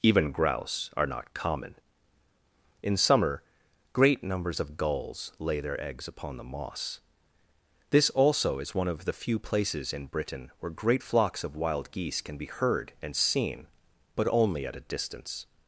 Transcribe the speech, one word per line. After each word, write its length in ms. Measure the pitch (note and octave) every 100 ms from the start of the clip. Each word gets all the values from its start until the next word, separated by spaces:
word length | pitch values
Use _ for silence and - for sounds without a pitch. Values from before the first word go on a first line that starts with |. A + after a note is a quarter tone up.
Even 280 | A2+ G2 D2+
grouse 580 | D2 D#2 B1 - - - -
are 80 |
not 280 | C#2+ B1 -
common. 420 | - F2 D2 - - _ _ _ _ _ _ _ _ _ _
In 160 | G#2 G2
summer 460 | - C3+ E2 C#2+ _ _ _ _ _
great 300 | - C#3 C#3
numbers 360 | F#2 F#2 F2 D#2+
of 180 | D2 D2+
gulls 540 | D#2 C#2 A1+ A#1 - _
lay 220 | D#2+ D2+
their 200 | C#2+ C#2
eggs 280 | D2 C2 -
upon 300 | - D#2 B1+
the 60 |
moss. 560 | A#1+ C#2 C#2+ - - - _ _ _ _ _ _ _ _ _
This 180 | D3 C#3+
also 500 | - C#3+ D3 F#2 C2+
is 140 | C#2+
one 140 | F#2+ F2+
of 180 | D#2+
the 80 | F2
few 240 | - - A2+
places 540 | - G#2 G#2 D#2 C2
in 160 | D2 C#2
Britain 420 | D#2 D2+ C2 B1+ -
where 120 | E2+
great 320 | D#2+ G#2+ B2+
flocks 420 | - A#2 G2 -
of 120 | D#2+
wild 360 | D2 D#2+ D2 C#2+
geese 300 | F#2+ E2 -
can 160 | - -
be 80 |
heard 480 | D2+ - B2+ E2 - -
and 140 | D2+
seen, 500 | - - C#3 G2 A#1 D#2 _ _ _ _
but 120 | - G#2+
only 360 | A#2 A2 D#2
at 100 | C2
a 60 | B1
distance. 680 | - D2+ - - - - - _